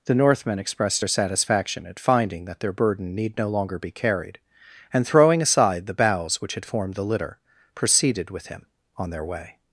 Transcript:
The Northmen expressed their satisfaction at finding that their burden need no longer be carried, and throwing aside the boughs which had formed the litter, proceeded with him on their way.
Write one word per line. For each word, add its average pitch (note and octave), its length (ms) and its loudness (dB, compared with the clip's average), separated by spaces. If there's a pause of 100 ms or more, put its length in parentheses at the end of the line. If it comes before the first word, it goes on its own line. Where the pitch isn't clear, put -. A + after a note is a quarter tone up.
The C3 100 4
Northmen B2+ 420 4
expressed - 440 -2
their G2+ 100 -2
satisfaction F#2+ 760 0
at F2 140 -14
finding G2+ 460 2
that F2 160 -10
their G2 120 -2
burden F#2+ 420 -2
need A2 220 -4
no G#2+ 120 -2
longer F#2+ 300 -2
be E2+ 120 -8
carried, - 480 -2 (540)
and B2+ 120 2
throwing D#3+ 360 6
aside G2 460 2
the F#2+ 120 -6
boughs F#2 420 0
which - 140 -8
had G#2 100 -10
formed F#2+ 300 -4
the G2 100 -4
litter, G#2 340 -4 (360)
proceeded - 560 0
with F#2 160 -10
him - 180 -14 (320)
on F2+ 120 -4
their D#2+ 160 -6
way. E2+ 340 -10 (140)